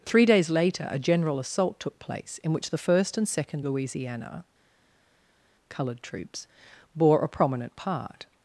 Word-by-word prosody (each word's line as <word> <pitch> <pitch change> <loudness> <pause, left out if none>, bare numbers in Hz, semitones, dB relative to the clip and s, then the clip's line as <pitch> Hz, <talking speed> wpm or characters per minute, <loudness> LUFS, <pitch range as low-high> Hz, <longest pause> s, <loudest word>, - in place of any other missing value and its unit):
Three 230 +1 +7
days 200 -8 +6
later, 170 +2 +1
a 135 - -3
general 155 0 +2
assault 180 +8 -1
took - - -8
place, - - -10
in 160 - 0
which 155 - -3
the 160 - -2
First 180 +7 +2
and 215 -1 +1
Second 155 -4 -3
Louisiana, 130 -4 -6 1.2
colored 125 -3 -6
troops, - - -10 0.5
bore 155 -1 +6
a 155 - 0
prominent 130 -4 -1
part. - - -7
155 Hz, 150 wpm, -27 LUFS, 135-175 Hz, 1.2 s, Three